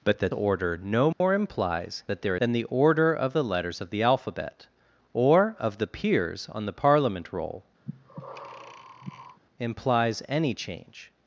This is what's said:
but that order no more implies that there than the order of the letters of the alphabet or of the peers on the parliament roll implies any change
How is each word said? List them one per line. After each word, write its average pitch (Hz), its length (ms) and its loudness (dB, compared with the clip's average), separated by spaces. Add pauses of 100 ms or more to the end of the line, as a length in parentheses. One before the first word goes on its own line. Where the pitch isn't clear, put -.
but 104 160 2
that 95 140 0
order 92 500 0
no 113 280 2
more 180 240 0
implies 92 720 -2
that 101 140 -4
there 98 180 0
than 120 140 2
the 117 120 0
order 156 480 2
of 131 220 -2
the 156 120 0
letters 90 380 -2
of 90 80 -10
the 107 140 0
alphabet 107 640 -2 (440)
or 170 460 4
of 104 200 -2
the 107 100 0
peers 101 640 -2
on 107 140 -6
the 101 60 -4
parliament 135 600 2
roll 85 320 -6 (2000)
implies 117 680 0
any 143 260 0
change - 580 -12 (140)